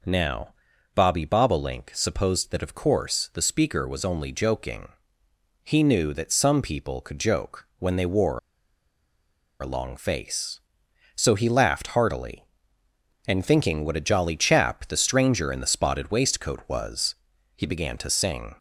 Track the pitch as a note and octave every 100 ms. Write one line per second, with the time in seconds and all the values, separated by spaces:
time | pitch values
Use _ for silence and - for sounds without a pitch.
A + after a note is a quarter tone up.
0 | - F2+ D2+ A1+ - _ _ _ _ -
1 | F#2 E2+ D#2 G#2+ B2+ D#2+ C#2 B1 - -
2 | - - F#2+ F#2 - F2 F2+ - D#3 G2
3 | - - - - - - D#3 D#2 C2 C2+
4 | F#2 E2+ C#2 B1+ G#2+ G#2+ - G#1+ G1+ _
5 | _ _ _ _ _ _ - D#3 D3+ G#2
6 | D2+ D2 - - C#3 D3 - D2 C#2 C2
7 | - C#2+ A2 E2+ G1+ - _ _ F#2 F#2
8 | F2+ G2+ F2 A#1+ _ _ _ _ _ _
9 | _ _ _ _ _ _ C2 B1+ B1+ B1+
10 | - D2 G1+ - - - _ _ _ _
11 | _ - - G2+ A#2 B2 A2 C#2+ - A#2+
12 | A2+ B1+ - - _ _ _ _ _ _
13 | _ _ - F#2+ - D#3 - D#2 D2+ D#2+
14 | D2+ G2+ E2+ D#2 - D#3 C#2 - - E2+
15 | - C3 C3 G#2+ C#2+ C2 D2+ - C#2+ C#2
16 | C#2 G#2+ C3+ - - C2+ - B1+ A1 A1+
17 | - - _ _ _ _ D2+ E2 D2+ A#1+
18 | - - G2 C2 A1+ -